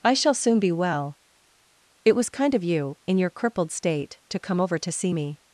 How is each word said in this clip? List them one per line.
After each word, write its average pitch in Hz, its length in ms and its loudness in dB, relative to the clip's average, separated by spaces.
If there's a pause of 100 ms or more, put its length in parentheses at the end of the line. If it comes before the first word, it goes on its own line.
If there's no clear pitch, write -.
"I 240 100 4
shall 277 200 2
soon 233 260 2
be 190 120 2
well. 160 460 -2 (840)
It 220 120 6
was 240 140 0
kind 269 260 0
of 196 80 2
you, 156 420 -2
in 185 120 2
your 185 120 2
crippled 185 420 -4
state, 151 480 -4 (100)
to 190 100 -6
come 180 200 -2
over 180 200 0
to 175 120 -6
see 180 220 -2
me." 147 300 -6 (120)